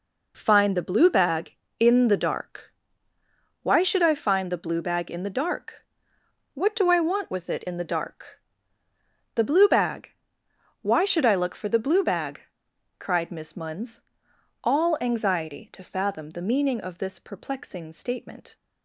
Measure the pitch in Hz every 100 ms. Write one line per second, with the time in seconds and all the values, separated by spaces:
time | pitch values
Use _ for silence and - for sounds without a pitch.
0 | _ _ _ - - 208 202 185 165 190
1 | 359 262 180 165 175 _ _ _ 233 247
2 | 247 190 165 135 - - - _ _ _
3 | _ _ _ _ _ _ 185 262 370 381
4 | 339 294 - 190 185 175 165 165 170 175
5 | 170 175 196 202 262 - - - _ _
6 | _ _ _ _ _ - 392 - 359 349
7 | 320 403 - 185 - 156 - 175 175 165
8 | - _ - - _ _ _ _ _ _
9 | _ _ _ - 220 330 403 226 170 143
10 | - _ _ _ _ _ _ _ 196 254
11 | 392 330 247 190 180 - 208 220 247 359
12 | 277 175 147 143 _ _ _ _ _ _
13 | - 175 170 165 156 214 160 160 233 -
14 | _ _ _ _ _ _ - 285 339 349
15 | 247 233 208 180 160 143 - - 185 185
16 | 202 196 151 170 185 269 277 233 180 175
17 | 190 - - 180 - 269 - 175 160 160
18 | - 254 - - - - _ _